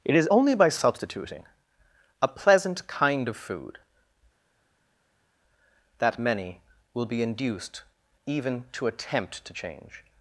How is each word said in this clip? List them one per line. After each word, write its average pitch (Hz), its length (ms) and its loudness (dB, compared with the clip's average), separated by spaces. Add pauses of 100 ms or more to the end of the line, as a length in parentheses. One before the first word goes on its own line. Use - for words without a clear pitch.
It 139 120 2
is 160 140 4
only 262 260 6
by 190 140 6
substituting - 760 -2 (760)
a 226 60 4
pleasant 190 600 2
kind 143 400 0
of 113 80 -4
food, - 440 -10 (2250)
that 117 240 0
many 101 420 -2 (320)
will 120 140 -4
be 117 160 -2
induced 113 600 -6 (440)
even 127 460 -4
to 127 140 -4
attempt - 580 -4
to - 80 -18
change. - 520 -14 (160)